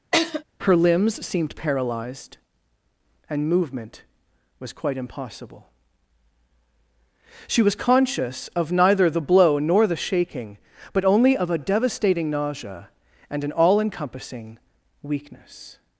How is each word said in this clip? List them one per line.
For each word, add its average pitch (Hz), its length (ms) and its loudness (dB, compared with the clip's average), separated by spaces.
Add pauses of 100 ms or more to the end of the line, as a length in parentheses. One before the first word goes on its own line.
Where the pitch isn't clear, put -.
(600)
Her 185 140 4
limbs 175 500 2
seemed 170 300 -4
paralyzed, 127 800 -6 (880)
and 147 220 -2
movement 131 540 -2 (560)
was 131 140 -12
quite 143 220 -4
impossible. 127 760 -12 (1800)
She - 160 2
was 196 100 4
conscious 247 760 0
of 165 220 -2
neither 180 380 4
the 160 120 0
blow 170 360 6
nor 175 300 2
the 175 80 -2
shaking, 143 640 -4 (340)
but 185 100 0
only 233 320 4
of 175 140 -2
a 170 80 0
devastating 190 720 0
nausea 139 600 -6 (380)
and 147 160 -6
an 147 80 -4
all 180 280 4
encompassing 123 800 -8 (420)
weakness. - 760 -10 (200)